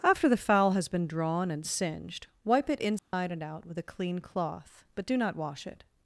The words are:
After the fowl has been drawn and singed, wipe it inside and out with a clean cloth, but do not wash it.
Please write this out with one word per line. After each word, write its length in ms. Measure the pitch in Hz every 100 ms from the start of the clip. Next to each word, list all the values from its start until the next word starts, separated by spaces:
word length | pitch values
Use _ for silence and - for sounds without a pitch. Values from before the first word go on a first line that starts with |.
After 240 | 349 381 302
the 100 | 233
fowl 340 | - 202 196
has 160 | 190 165
been 180 | 175
drawn 460 | 165 160 160 170 185
and 140 | 151
singed, 640 | 156 - 175 156 170 175 - _
wipe 260 | 208 254 285
it 120 | 294
inside 500 | 208 214 _ 185 180
and 120 | 170
out 220 | 156 156
with 120 | 170 170
a 60 |
clean 360 | - - 180 180
cloth, 640 | - 185 160 170 - - _
but 100 | -
do 100 | 190
not 200 | 254 220
wash 320 | 160 151 139 -
it. 160 | - - _